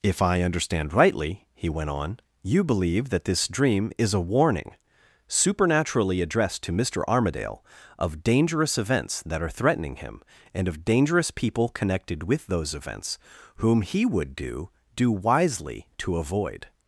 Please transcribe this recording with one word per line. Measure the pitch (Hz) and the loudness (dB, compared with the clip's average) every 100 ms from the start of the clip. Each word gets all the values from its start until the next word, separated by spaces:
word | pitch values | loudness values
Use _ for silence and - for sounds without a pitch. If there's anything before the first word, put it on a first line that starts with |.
"If | 101 90 | 0 2
I | 90 90 | 2 2
understand | 90 85 - 82 76 | 0 -2 -2 -4 0
rightly," | 92 185 64 76 92 _ | 4 4 4 -6 -8 _
he | _ 87 | _ -4
went | 80 76 | -2 -4
on, | 71 76 113 _ _ | -4 -6 -8 _ _
"you | 92 165 | 0 0
believe | 175 107 90 90 131 | 2 2 2 0 0
that | 90 | -4
this | - 90 - | -2 -2 -2
dream | 104 139 98 107 - | 0 2 2 -2 -2
is | 110 | 0
a | 98 | 0
warning! | 87 117 160 90 - - _ _ _ _ _ | 0 4 4 2 -6 -20 _ _ _ _ _
supernaturally | - 185 202 185 156 160 127 98 92 | 0 0 2 4 4 2 0 2 2
addressed | 85 113 98 - | 0 0 0 -2
to | - | -4
Mister | 90 127 95 - | -2 0 -2 0
Armadale, | 120 101 64 50 52 _ - - - | 2 2 -2 -8 -10 _ -20 -20 -6
of | 85 78 | -4 -2
dangerous | 113 123 160 160 156 - | 2 4 4 2 0 0
events | 101 123 - - | 0 -2 -2 -8
that | 78 80 | -6 -4
are | 82 | -4
threatening | - 127 - 76 64 | 0 0 0 -6 -8
him, | 57 53 _ - - | -12 -14 _ -20 -10
and | 95 92 | -4 -4
of | 80 | -2
dangerous | 87 117 147 175 160 | 2 4 4 2 0
people | - 117 117 117 | -2 -2 0 -2
connected | - 101 95 - 82 | 0 -2 -2 -4 -8
with | 82 147 - | -2 -4 -2
those | 87 76 | -4 -2
events | 76 67 50 - - - - - - | -8 -10 -10 -10 -12 -14 -20 -20 -2
whom | 113 117 | 2 4
he | 98 196 | 2 0
would | 240 107 69 67 | 2 0 -2 -6
do | 65 60 85 _ _ | -8 -8 -10 _ _
do | - 123 | 0 2
wisely | 104 104 135 180 107 71 53 - - | 2 2 2 2 -2 -10 -12 -14 -8
to | - | -4
avoid. | 82 73 101 85 50 - _ | -2 -2 -2 -4 -8 -18 _